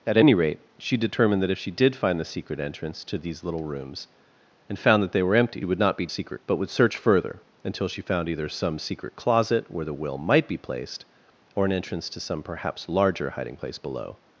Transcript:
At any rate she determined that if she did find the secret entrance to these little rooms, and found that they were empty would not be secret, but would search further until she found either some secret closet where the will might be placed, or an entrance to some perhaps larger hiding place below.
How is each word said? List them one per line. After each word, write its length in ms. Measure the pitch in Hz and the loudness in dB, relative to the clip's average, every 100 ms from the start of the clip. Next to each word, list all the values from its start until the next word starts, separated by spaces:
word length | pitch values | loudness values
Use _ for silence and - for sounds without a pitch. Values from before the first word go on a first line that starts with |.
At 120 | - 107 | 4 8
any 160 | 156 | 8
rate 260 | 98 80 78 _ _ | 8 4 0 _ _
she 180 | - 123 | -4 -2
determined 460 | 107 - 110 101 | 0 2 2 4
that 80 | 92 | 2
if 80 | 95 | -2
she 120 | - | -4
did 240 | 87 131 | 2 2
find 240 | 131 101 85 | 4 0 0
the 60 | |
secret 340 | 78 90 - 76 | -4 -8 -8 -6
entrance 440 | 73 76 80 - | -6 -6 -10 -10
to 120 | - 87 | -8 -6
these 260 | 82 78 | -6 -6
little 220 | 87 82 | -6 -6
rooms, 420 | 78 69 67 73 - _ _ _ _ _ _ | -6 -8 -8 -12 -16 _ _ _ _ _ _
and 120 | 101 | 0
found 240 | 123 107 | 6 6
that 80 | 95 | 6
they 100 | 98 | 2
were 140 | 92 | 6
empty 280 | 110 120 - | 4 4 -2
would 140 | 90 90 | -2 2
not 180 | 101 - | 2 2
be 100 | 87 | -4
secret, 380 | - - - | -6 -8 -10
but 120 | - 87 | -2 -2
would 140 | 95 | 0
search 280 | - 117 - | 2 2 4
further 440 | 117 95 - - _ _ | 4 4 2 -12 _ _
until 240 | - - 95 | -8 -4 -6
she 140 | - | -6
found 260 | - 90 82 | -4 -2 -2
either 200 | 78 76 | -4 -4
some 300 | - 87 78 | -2 -4 -4
secret 380 | - - - - | -8 -8 -10 -4
closet 540 | - 113 110 113 - | 2 2 2 0 -2
where 160 | 87 76 | -8 -6
the 80 | |
will 240 | 71 76 69 | -6 -6 -4
might 280 | 82 147 - | 2 2 2
be 120 | 80 | -10
placed, 480 | - 64 65 - - _ _ _ _ | -6 -8 -8 -14 -18 _ _ _ _
or 100 | - | -2
an 80 | 98 | 0
entrance 380 | 92 - 87 - | 0 -4 -8 -8
to 100 | 85 | -12
some 220 | - 80 | -8 -8
perhaps 440 | 73 82 90 - - | -8 -8 -8 -8 -2
larger 440 | 90 98 85 69 | 2 2 2 -6
hiding 260 | 67 60 | -6 -10
place 240 | 67 65 - | -8 -10 -8
below. 400 | 73 64 50 - _ _ | -8 -8 -10 -14 _ _